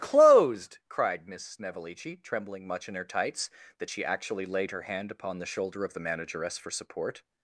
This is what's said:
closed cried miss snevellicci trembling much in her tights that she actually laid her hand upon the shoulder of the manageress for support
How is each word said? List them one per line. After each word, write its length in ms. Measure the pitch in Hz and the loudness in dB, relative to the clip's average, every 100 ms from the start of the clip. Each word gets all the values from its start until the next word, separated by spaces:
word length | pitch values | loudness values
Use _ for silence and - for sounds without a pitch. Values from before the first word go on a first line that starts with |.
closed 760 | - 277 311 269 147 107 - - _ | 4 10 12 12 8 0 -10 -20 _
cried 380 | - 110 87 85 | 0 0 0 -8
miss 180 | 90 | -14
snevellicci 680 | - - 98 90 82 87 156 | -14 -10 -10 -8 -10 -12 -12
trembling 500 | 180 - 113 101 98 | -14 -6 -6 -4 -12
much 240 | 95 90 - | -6 -6 -6
in 60 | |
her 100 | 92 | -10
tights 460 | 90 95 110 - - - - _ | -4 -2 -2 -4 -10 -12 -20 _
that 140 | 87 | -10
she 120 | - | -6
actually 440 | 76 95 - 101 92 | -4 -4 -4 -6 -4
laid 240 | 95 98 | -2 -2
her 140 | 95 | -6
hand 280 | 85 95 104 | -6 -6 -6
upon 280 | 107 95 90 | -8 -8 -8
the 60 | 87 | -6
shoulder 380 | - 95 101 | -4 -4 -4
of 80 | 95 | -6
the 80 | 90 | -4
manageress 560 | 82 82 82 82 85 - | -4 -4 -6 -6 -6 -6
for 140 | - | -10
support 520 | - - - 87 - _ _ | -10 -10 -6 -6 -6 _ _